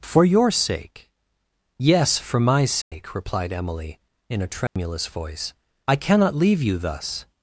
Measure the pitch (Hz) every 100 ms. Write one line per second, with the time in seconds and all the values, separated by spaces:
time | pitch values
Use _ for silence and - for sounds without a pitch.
0 | - 156 180 202 240 - - 92 - -
1 | _ _ _ _ _ _ _ _ 135 175
2 | 143 - - 123 120 139 135 - - -
3 | - 98 - 98 90 90 90 82 80 -
4 | _ _ _ 110 90 - 123 95 85 82
5 | - 87 80 76 - _ _ _ - 143
6 | - 208 196 147 185 196 117 92 85 76
7 | - - - _